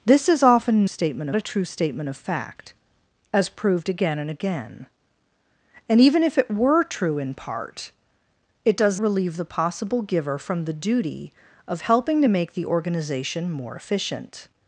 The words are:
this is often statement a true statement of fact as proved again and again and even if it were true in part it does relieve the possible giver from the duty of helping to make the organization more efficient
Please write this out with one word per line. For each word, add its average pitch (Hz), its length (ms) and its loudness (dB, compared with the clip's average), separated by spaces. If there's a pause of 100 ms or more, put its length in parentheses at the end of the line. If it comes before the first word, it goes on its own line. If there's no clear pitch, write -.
this 277 220 6
is 320 160 4
often 233 420 6
statement 147 500 -4
a 214 60 0
true 196 240 -4
statement 151 440 -4
of 135 80 -8
fact - 560 -8 (600)
as 196 160 2
proved 185 400 0
again 170 300 -2
and 147 100 -4
again 151 580 -6 (1000)
and 226 140 6
even 285 220 6
if 320 140 2
it 254 140 0
were 262 320 2
true 160 340 -2
in 135 160 -4
part - 580 -10 (760)
it 208 80 4
does 202 260 2
relieve 190 400 0
the 175 80 -4
possible 196 560 -4
giver 147 360 -2
from 170 280 -4
the 156 80 -4
duty 156 580 -4 (340)
of 175 140 -6
helping 254 400 2
to 285 80 6
make 180 260 2
the 170 120 -4
organization 165 840 -4
more 131 280 -8
efficient - 720 -6 (200)